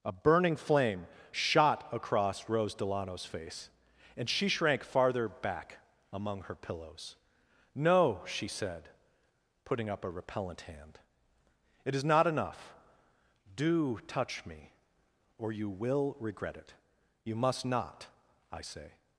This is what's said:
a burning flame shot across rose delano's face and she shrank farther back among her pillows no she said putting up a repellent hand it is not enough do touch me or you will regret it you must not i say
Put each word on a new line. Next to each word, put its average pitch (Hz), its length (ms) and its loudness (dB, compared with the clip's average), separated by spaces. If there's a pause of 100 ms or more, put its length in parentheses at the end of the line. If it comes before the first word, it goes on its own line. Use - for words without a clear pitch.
a 104 80 -4
burning 160 440 6
flame 120 520 2 (240)
shot - 600 4
across 104 580 0
rose 110 240 2
delano's 98 520 -4
face - 440 -12 (480)
and 120 120 -4
she - 180 0
shrank 151 360 2
farther 127 440 2
back 92 520 -6 (320)
among 98 320 -6
her 92 120 -10
pillows 80 640 -12 (580)
no 160 500 4
she - 220 -6
said 85 420 -6 (760)
putting 113 260 -2
up 98 140 -4
a 98 60 -4
repellent 87 520 -8
hand 78 380 -18 (840)
it 131 100 -2
is 135 80 -2
not 156 220 6
enough 131 480 -2 (840)
do 147 520 2
touch - 380 -4
me 78 260 -14 (640)
or 113 140 -4
you 107 180 -4
will 131 500 0
regret 95 380 -6
it - 160 -18 (500)
you 110 120 -4
must 127 320 0
not 117 420 -2 (440)
i 85 100 -10
say 76 380 -16 (180)